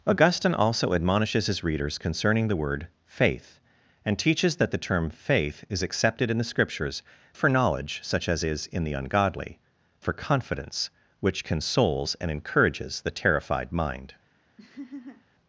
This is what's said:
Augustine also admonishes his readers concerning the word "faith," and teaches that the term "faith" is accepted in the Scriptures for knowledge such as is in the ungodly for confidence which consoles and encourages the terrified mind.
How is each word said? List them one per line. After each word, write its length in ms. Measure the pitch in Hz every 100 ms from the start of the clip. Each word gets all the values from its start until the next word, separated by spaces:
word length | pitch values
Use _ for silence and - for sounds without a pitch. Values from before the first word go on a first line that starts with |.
| -
Augustine 480 | 101 165 175 185
also 380 | - 107 117 117
admonishes 520 | 87 87 101 107 113
his 180 | 104 95
readers 360 | 85 76 73 -
concerning 480 | 82 80 107 110 110
the 80 |
word 320 | 90 73 71 - _
"faith," 540 | _ - 110 62 - _ _ _ _ _
and 140 | - 104
teaches 380 | 156 156 180
that 160 | 151 107
the 60 | 92
term 340 | - 90 80
"faith" 520 | - - 127 73 - -
is 140 | 95
accepted 480 | 92 - 113 - 117
in 80 | 113
the 40 |
Scriptures 600 | 117 - 107 - 73 - _ - _
for 160 | - 151
knowledge 500 | 131 117 69 73 -
such 280 | - 90 -
as 160 | 80
is 220 | 80 78 -
in 180 | 90
the 80 | 78
ungodly 680 | 71 67 101 98 71 - - _ _ _ _
for 140 | -
confidence 800 | - - 139 - - - - - _ _ _
which 240 | 98 -
consoles 720 | - 82 - - 101 67 73 -
and 80 | 87
encourages 720 | 73 - 151 101 69 - -
the 80 | -
terrified 600 | - 98 73 - 67 64
mind. 420 | 85 78 64 65 - _ _ _ - - - 262 277 247 226 _ _